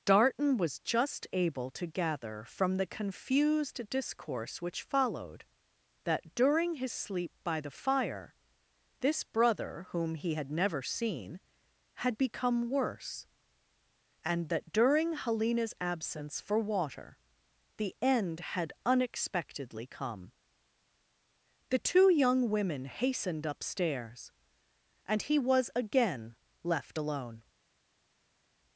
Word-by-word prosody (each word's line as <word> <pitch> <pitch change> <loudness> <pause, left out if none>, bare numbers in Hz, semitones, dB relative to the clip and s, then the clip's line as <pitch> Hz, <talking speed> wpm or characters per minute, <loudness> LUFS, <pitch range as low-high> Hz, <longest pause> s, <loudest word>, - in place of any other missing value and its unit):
Darton 260 +7 +6
was 170 -8 -1
just 240 +5 0
able 165 -9 0
to 175 - -5
gather 150 - -3
from 185 0 0
the 190 0 +1
confused 270 - 0
discourse 130 - -4
which 175 +1 -4
followed 270 -2 -1 0.6
that, - - -1
during 315 +7 +4
his 260 -3 -3
sleep 180 -6 -3
by 160 -2 -1
the 145 - -7
fire, 265 - -1 0.7
this 290 +5 +2
brother 225 -6 +1
whom 165 -2 -2
he 160 +1 -2
had 150 -3 -4
never 165 -1 +1
seen 170 - -3 0.6
had 250 -3 -1
become 245 -2 +1
worse; 275 -2 -2 1.0
and 170 -2 0
that 165 -1 -2
during 295 - +5
Helena's 230 -4 0
absence 160 -4 -3
for 210 - 0
water 205 - -2 0.6
the 210 -3 -3
end 220 -10 +2
had 175 -2 -3
unexpectedly 175 - 0
come. 115 -9 -8 1.4
The 255 - +3
two 370 +8 +7
young 255 -7 +5
women 185 -11 0
hastened 180 - -1
upstairs, 140 - -3 0.7
and 215 +1 +1
he 300 0 +3
was 260 -2 +3
again 205 - +1 0.3
left 165 -2 -2
alone. 135 -7 -4
195 Hz, 110 wpm, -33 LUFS, 155-255 Hz, 1.4 s, two